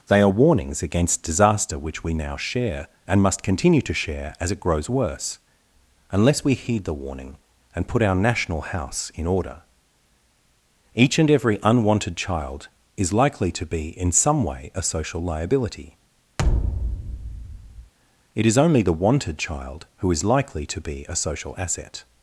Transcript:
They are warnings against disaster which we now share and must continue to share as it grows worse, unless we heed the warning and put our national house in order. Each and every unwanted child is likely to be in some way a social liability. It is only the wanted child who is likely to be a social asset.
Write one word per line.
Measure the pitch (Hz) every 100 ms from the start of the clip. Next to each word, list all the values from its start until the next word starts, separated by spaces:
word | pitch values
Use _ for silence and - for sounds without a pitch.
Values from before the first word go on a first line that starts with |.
| -
They | 101
are | 101
warnings | 98 156 139 67 76
against | 82 87 87 -
disaster | - 78 104 98 - 71
which | 78 -
we | 85
now | 80 71 69
share | - 123 120 71 71 _ -
and | 98
must | 98 -
continue | - 95 175 156
to | -
share | - - 71 71 -
as | 85
it | 85
grows | 90 78 78
worse, | 127 104 67 - - _ _ _ _ _ _ _
unless | 95 120 147
we | 147
heed | 123 - 117
the | 90
warning | 73 67 67 65 73 _ _ _ -
and | 90
put | 123
our | 104 92
national | 110 120 - 80
house | - 85 67 - -
in | - 80
order. | 95 76 65 _ _ _ _ _ _ _ _ _ _ _ _ _
Each | - 127 -
and | 156
every | 143 117 104
unwanted | 107 120 104 104 98 82
child | - 85 69 69 - _ _ -
is | 90
likely | 104 139 - 92
to | - 87
be | 82 78 -
in | 90
some | - 147 151
way | 90 65 69
a | -
social | - 85 78 82
liability. | 87 78 85 135 113 - 73 _ _ _ _ - - - - - - - - - - - - - - - - _ _ _ _
It | -
is | 110 113
only | 165 139
the | 92
wanted | 80 98 139 - 76
child | - 73 65 76 - _
who | 92
is | 80
likely | 101 135 135 80
to | 73 -
be | 78 69 71
a |
social | 82 80 73 73 67
asset. | 92 - 73 - - _